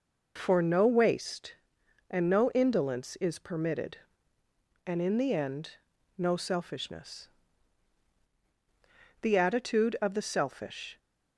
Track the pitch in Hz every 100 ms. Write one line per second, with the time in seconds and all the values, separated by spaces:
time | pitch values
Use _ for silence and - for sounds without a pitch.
0 | _ _ _ - - 180 170 175 226 233
1 | 220 - - - - - _ _ _ _
2 | _ 180 175 196 247 254 254 214 139 127
3 | - - 185 - - 165 160 147 - -
4 | _ _ _ _ _ _ _ _ - 175
5 | 180 220 269 180 135 139 160 - _ _
6 | _ - 175 175 - 180 - 143 - 82
7 | - - - _ _ _ _ _ _ _
8 | _ _ _ _ _ _ _ _ _ _
9 | - _ 226 196 180 240 - 220 226 -
10 | 202 202 - 190 139 - 107 - - -
11 | _ _ _